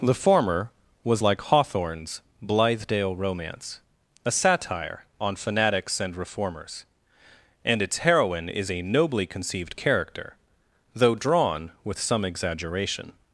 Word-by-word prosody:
The 130 Hz, +1 st, +4 dB
former 115 Hz, -, +3 dB, 0.3 s
was 115 Hz, -1 st, +1 dB
like 100 Hz, -2 st, +3 dB
Hawthorne's 85 Hz, -, +1 dB, 0.2 s
Blithedale 105 Hz, -3 st, +1 dB
Romance, 90 Hz, -4 st, -6 dB, 0.4 s
a -, -, +1 dB
satire -, -, +1 dB, 0.2 s
on 100 Hz, -1 st, -2 dB
fanatics 105 Hz, -1 st, +1 dB
and 95 Hz, -2 st, -5 dB
reformers, 90 Hz, -2 st, -7 dB, 0.8 s
and 115 Hz, -2 st, +3 dB
its 95 Hz, -2 st, 0 dB
heroine 90 Hz, -, +3 dB
is 100 Hz, +1 st, -4 dB
a 90 Hz, -2 st, -4 dB
nobly 120 Hz, -, +2 dB
conceived 90 Hz, -1 st, -7 dB
character, -, -, -1 dB, 0.6 s
though 120 Hz, 0 st, +5 dB
drawn 85 Hz, -, +1 dB
with 100 Hz, -2 st, -6 dB
some 115 Hz, -5 st, +1 dB
exaggeration. 90 Hz, +1 st, -4 dB
100 Hz, 115 wpm, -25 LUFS, 90-115 Hz, 0.8 s, though